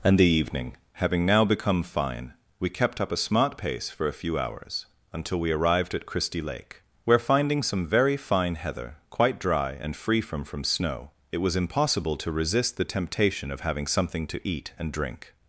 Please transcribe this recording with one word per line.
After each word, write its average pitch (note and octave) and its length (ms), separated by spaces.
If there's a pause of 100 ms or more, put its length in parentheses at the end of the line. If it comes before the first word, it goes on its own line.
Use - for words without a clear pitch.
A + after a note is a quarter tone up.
and F#2+ 160
the F#2 60
evening D2 500 (180)
having F2 320
now G#2 180
become G2+ 380
fine, C2 500 (280)
we F#2 100
kept - 320
up G2 100
a F2 60
smart A#2+ 400
pace B1+ 320
for - 180
a C#2+ 80
few D#2+ 240
hours - 480 (280)
until E2 260
we E2 100
arrived E2+ 440
at E2+ 100
Christie - 380
Lake, C#2 400 (240)
where, A#2 120
finding C#3+ 440
some F#2 240
very C3 320
fine F2+ 380
heather B1 400 (140)
quite - 300
dry C#2+ 400
and D2+ 160
free A2+ 240
from D2 240
from D2 180
snow, C#2 480 (220)
it E2 60
was F2 180
impossible F2 640
to - 140
resist E2 440
the F#2 80
temptation F#2 680
of C#2+ 120
having D2 240
something E2+ 420
to - 160
eat D#2+ 340
and D#2+ 140
drink. C#2+ 400 (160)